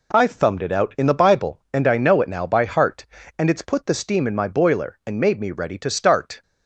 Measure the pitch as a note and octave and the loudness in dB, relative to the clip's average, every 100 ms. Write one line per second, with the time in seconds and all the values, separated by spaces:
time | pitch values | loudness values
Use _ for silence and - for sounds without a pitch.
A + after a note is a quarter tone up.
0 | _ A3 B3 - A#2+ F#2+ F2 F#2+ G#2+ - | _ 2 2 2 0 0 -2 -2 -2 0
1 | C#3 C#3+ F#3 G3 E2 - _ C#3 C3 A#2 | 0 4 4 4 0 -10 _ 0 0 2
2 | C3+ F#3+ - F2+ F2+ A2 A#2 - A#2 - | 2 2 0 -4 0 0 0 0 0 -2
3 | - - - - D#3+ D#3+ - C#4 - E3 | -20 -20 -16 -2 -2 -2 -4 -4 -2 -6
4 | - G3 B2 G#2 G2+ G2+ F3 A2+ C#2+ _ | -2 -2 0 -2 -2 0 2 0 -4 _
5 | - G#2+ F#3 C3 G2+ F2 E2+ F#2 C#3 - | -10 -2 0 -2 -6 -6 -8 -6 -8 -2
6 | F#3+ A2+ - - _ _ | 0 0 -2 -20 _ _